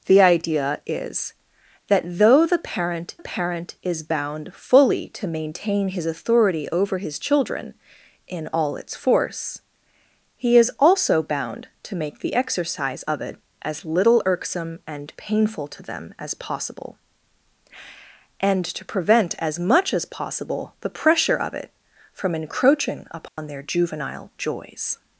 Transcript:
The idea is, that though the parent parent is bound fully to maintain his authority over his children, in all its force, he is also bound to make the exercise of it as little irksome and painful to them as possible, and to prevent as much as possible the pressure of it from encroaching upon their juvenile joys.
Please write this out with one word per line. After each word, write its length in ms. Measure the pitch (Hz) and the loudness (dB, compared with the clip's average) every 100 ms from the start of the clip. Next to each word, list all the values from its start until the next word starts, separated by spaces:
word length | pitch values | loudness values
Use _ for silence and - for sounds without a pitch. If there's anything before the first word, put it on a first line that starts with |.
The 160 | - 196 | 6 8
idea 580 | 185 170 170 151 139 151 | 8 4 0 -2 -2 -4
is, 480 | - 156 - - - _ _ _ _ _ _ | -6 -6 -6 -6 -8 _ _ _ _ _ _
that 160 | 196 | 0
though 400 | 180 175 214 277 | 0 4 6 6
the 120 | 330 381 | 4 0
parent 580 | - - 175 170 170 - | -4 -4 -2 -4 -8 -14
parent 580 | - - 175 175 170 - | -10 -4 -2 -2 -8 -6
is 220 | 180 160 | -4 -4
bound 500 | 156 151 143 151 151 | -2 -2 -2 -6 -10
fully 560 | - - 262 262 117 90 | -14 6 6 6 2 -4
to 180 | - 180 | -6 -4
maintain 640 | 160 156 156 220 202 196 | -4 -6 -6 -2 0 0
his 160 | 185 | -2
authority 640 | 160 160 - 233 208 165 151 | -4 -4 2 4 4 2 -2
over 280 | 175 196 185 | 0 0 -2
his 200 | 185 151 | -4 -8
children, 560 | - 285 240 73 - - _ - _ _ _ | 0 2 2 -4 -8 -14 _ -20 _ _ _
in 220 | 175 156 | -8 -2
all 260 | 165 147 | 0 0
its 220 | 127 - - | -2 -8 -2
force, 640 | - 196 113 - - - _ _ _ _ _ _ _ | 2 2 2 -6 -10 -10 _ _ _ _ _ _ _
he 220 | _ 240 240 | _ 6 6
is 140 | 233 - | 6 4
also 440 | 294 392 - 165 | 4 6 2 0
bound 460 | 156 143 120 - - _ | 0 -4 -4 -8 -14 _
to 100 | - | -8
make 240 | 180 151 - | -4 -4 -4
the 160 | - | -2
exercise 680 | - 262 - 165 - 139 135 | -2 -2 -4 -4 -4 -4 -4
of 180 | - 151 | -4 -4
it 160 | 123 - _ _ | -4 -10 _ _
as 220 | - 156 | -8 -6
little 360 | 160 165 226 240 | -2 2 4 4
irksome 560 | 190 175 - 180 165 165 - | 2 -2 -4 -6 -6 -10 -10
and 280 | 147 147 - | -10 -10 -14
painful 520 | - 214 214 190 147 | -2 2 2 0 -10
to 140 | - | -10
them 300 | - - 165 - | -12 -10 -12 -12
as 160 | 156 | -10
possible, 640 | - - 139 - - - - _ _ _ _ _ _ _ - - - - - _ _ | -10 -6 -6 -6 -10 -14 -16 _ _ _ _ _ _ _ -20 -20 -20 -20 -20 _ _
and 240 | 196 190 | 0 0
to 200 | 180 - | -2 -8
prevent 500 | - 202 175 226 196 - | -6 -4 4 4 4 -4
as 200 | 165 160 | -4 -2
much 340 | 175 294 381 | 2 2 2
as 120 | 185 | -4
possible 680 | - - 143 - 147 143 - _ | -4 -8 -6 -4 -4 -6 -8 _
the 100 | 196 | -10
pressure 460 | - 311 320 - 156 | 0 2 2 0 0
of 180 | 151 | -2
it 160 | - - _ _ _ _ | -6 -12 _ _ _ _
from 220 | - 185 | -4 -2
encroaching 720 | 160 156 - 262 302 - 139 - | -2 -4 2 4 4 0 -6 -10
upon 340 | 160 - - 151 | -12 -12 -12 -10
their 160 | 139 | -10
juvenile 680 | 143 175 170 156 131 131 - - | -4 0 0 -2 -6 -8 -14 -6
joys. 640 | 156 117 - - - - _ | -6 -4 -8 -6 -6 -6 _